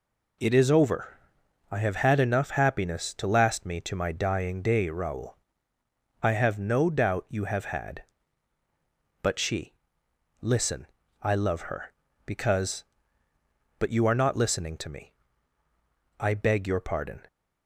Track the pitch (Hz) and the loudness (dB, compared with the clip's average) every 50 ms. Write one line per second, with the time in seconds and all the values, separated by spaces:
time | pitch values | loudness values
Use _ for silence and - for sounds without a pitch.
0 | _ _ _ _ _ _ _ _ 120 113 120 131 131 127 147 160 156 117 90 - | _ _ _ _ _ _ _ _ 0 4 6 6 6 8 6 6 6 4 2 -4
1 | - - - _ _ _ _ _ _ _ _ _ _ _ 101 101 113 107 98 - | -4 -14 -20 _ _ _ _ _ _ _ _ _ _ _ -4 0 0 0 0 2
2 | - 131 139 139 131 120 120 131 139 - - 139 135 135 - - 95 87 82 82 | 2 4 4 4 4 2 2 0 -2 -2 0 2 2 2 2 0 -4 -4 -4 -6
3 | - - - - - 98 107 117 113 110 - - _ 92 87 82 - - 101 92 | -6 -8 -8 -6 -2 2 4 4 4 4 2 -4 _ -8 -8 -8 -6 -8 -6 -4
4 | 87 85 82 85 101 95 95 95 92 90 92 92 92 113 117 113 95 82 78 87 | -4 -4 -2 -2 -2 0 0 0 -2 -4 -6 -2 0 0 2 2 0 0 -2 -4
5 | 90 80 71 64 60 - _ _ _ _ _ _ _ _ _ _ _ _ _ _ | -4 -4 -6 -8 -10 -12 _ _ _ _ _ _ _ _ _ _ _ _ _ _
6 | _ _ _ _ - 113 110 107 123 117 104 104 98 104 117 131 156 175 156 139 | _ _ _ _ 0 0 2 2 0 0 0 -2 -2 0 2 2 2 2 2 2
7 | 120 98 92 92 - _ - 107 98 - 104 98 - - - 69 55 52 - - | 2 2 0 -2 -4 _ -8 -6 -4 -4 -4 -4 -4 -4 -8 -8 -8 -8 -14 -16
8 | - _ _ _ _ _ _ _ _ _ _ _ _ _ _ _ _ _ _ _ | -18 _ _ _ _ _ _ _ _ _ _ _ _ _ _ _ _ _ _ _
9 | _ _ _ _ - 98 - - - - - 87 - - _ _ _ _ _ _ | _ _ _ _ -2 -2 -2 -2 -4 -4 -4 -6 -6 -10 _ _ _ _ _ _
10 | _ _ _ _ _ _ _ _ - 110 123 117 - - 87 64 64 _ _ _ | _ _ _ _ _ _ _ _ -2 0 0 0 0 -2 -4 -8 -10 _ _ _
11 | _ _ _ _ - 104 104 101 101 98 85 80 - - - - - - _ _ | _ _ _ _ -2 0 0 2 2 0 -2 -4 -6 -8 -10 -10 -10 -14 _ _
12 | _ _ _ _ _ - 104 - - 120 98 95 95 92 - - _ _ _ _ | _ _ _ _ _ -10 -8 -2 0 0 2 2 0 -4 -6 -10 _ _ _ _
13 | _ _ _ _ _ _ _ _ _ _ _ _ _ _ _ _ 110 - 110 113 | _ _ _ _ _ _ _ _ _ _ _ _ _ _ _ _ -4 0 2 2
14 | 113 110 113 123 131 139 - - 120 107 - - 85 80 78 - - 80 71 - | 4 4 4 2 2 0 2 0 0 0 0 -4 -4 -8 -8 -10 -10 -12 -12 -12
15 | - _ _ _ _ _ _ _ _ _ _ _ _ _ _ _ _ _ _ _ | -16 _ _ _ _ _ _ _ _ _ _ _ _ _ _ _ _ _ _ _
16 | _ _ _ - - 104 107 104 - 110 110 104 95 95 92 90 - - 85 78 | _ _ _ -4 -2 -2 -2 2 2 2 2 2 0 0 -2 -2 -2 -4 -4 -4
17 | 73 - - - - _ _ _ _ _ _ _ _ | -4 -6 -10 -16 -18 _ _ _ _ _ _ _ _